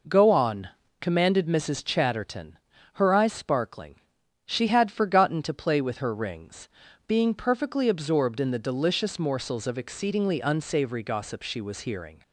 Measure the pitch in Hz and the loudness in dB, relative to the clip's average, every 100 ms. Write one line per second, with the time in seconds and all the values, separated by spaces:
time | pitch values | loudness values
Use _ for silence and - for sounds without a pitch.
0 | 151 190 214 170 120 101 92 _ _ _ | 2 6 6 6 2 -2 -10 _ _ _
1 | - 170 180 190 165 160 - 143 - - | 0 2 4 2 2 0 0 -4 -2 0
2 | 131 113 101 - 78 - _ _ _ - | 0 0 -8 -12 -14 -20 _ _ _ 0
3 | 196 196 220 - - 139 110 - 76 69 | 4 6 4 -2 -2 0 0 -10 -16 -18
4 | _ _ _ _ - - 226 240 220 - | _ _ _ _ -8 -2 2 4 2 0
5 | 208 190 190 165 147 143 170 147 131 117 | 4 4 4 0 -4 -4 0 0 0 -2
6 | 123 107 107 82 82 - - _ - _ | -4 -2 -6 -6 -16 -20 -20 _ -20 _
7 | - 220 226 220 247 247 285 277 247 175 | -2 2 2 0 -2 0 -2 0 0 0
8 | 147 156 127 117 135 123 131 127 165 - | 0 2 2 0 -2 -2 -4 0 0 0
9 | 208 - 156 131 - 120 127 123 120 - | -4 -4 -4 -4 -4 -6 -4 -6 -10 -6
10 | 202 208 202 160 139 156 - 156 127 120 | -2 0 0 0 0 -2 0 -2 0 -4
11 | 110 110 101 107 - 120 101 101 - 98 | -4 -6 -6 -10 -8 -8 -8 -8 -6 -8
12 | 80 78 _ | -10 -18 _